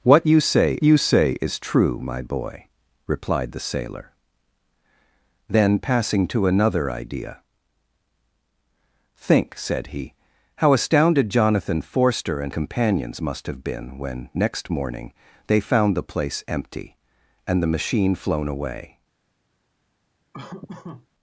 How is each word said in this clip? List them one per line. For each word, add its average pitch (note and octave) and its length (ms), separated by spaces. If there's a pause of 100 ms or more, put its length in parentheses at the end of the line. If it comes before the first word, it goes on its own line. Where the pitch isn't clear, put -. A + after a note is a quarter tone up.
"What C#3 220
you D#3 140
say E2+ 420
you D3+ 140
say E2+ 440
is - 180
true, C#2+ 440
my B1+ 180
boy," A#1+ 460 (400)
replied C#2+ 460
the - 80
sailor. A#1 520 (1400)
Then G2+ 300
passing G#2+ 500
to G2+ 180
another F2+ 440
idea, A#1+ 520 (1700)
"Think," - 400
said - 320
he, C#2 260 (420)
"how D3 160
astounded D3 560
Jonathan G#2 520
Forster A#2 600
and C#2+ 120
companions D#2 720
must D2 260
have C2+ 180
been B1+ 340
when, B1+ 340
next - 380
morning, B1 420 (360)
they G#2+ 100
found G#2 380
the D2+ 60
place - 440
empty, - 500 (480)
and F2+ 160
the E2 140
machine F#2+ 400
flown D#2 320
away!" C#2 520 (2250)